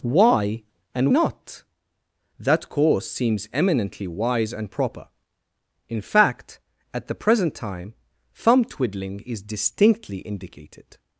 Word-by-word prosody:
"Why, 120 - +3 0.3
and 130 +2 +2
not? 330 +5 0 0.8
That - - +1
course 145 -9 +2
seems 110 -4 -2
eminently 125 - 0
wise 110 +5 -1
and 110 -2 -7
proper. - - -4 0.8
In 115 -2 -4
fact, 210 - +2 0.3
at - - -6
the - - -4
present 205 - +2
time, 100 -2 -9 0.4
thumb 240 +1 +4
twiddling 100 - -5
is 115 -5 -6
distinctly 110 - +2
indicated." 90 -7 -13
115 Hz, 115 wpm, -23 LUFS, 100-160 Hz, 0.8 s, thumb